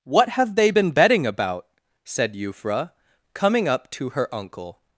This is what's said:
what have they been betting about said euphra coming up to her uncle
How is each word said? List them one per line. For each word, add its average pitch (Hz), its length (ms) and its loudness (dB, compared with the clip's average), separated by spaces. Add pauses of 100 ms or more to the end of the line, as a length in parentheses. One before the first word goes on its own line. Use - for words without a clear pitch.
what 202 260 2
have 233 260 -2
they 214 160 4
been 196 220 2
betting 160 360 4
about 95 400 -4 (380)
said 113 300 -4
euphra 104 580 -6 (400)
coming 202 360 0
up - 220 -4
to 127 200 -8
her 127 220 -4
uncle 92 480 -12 (160)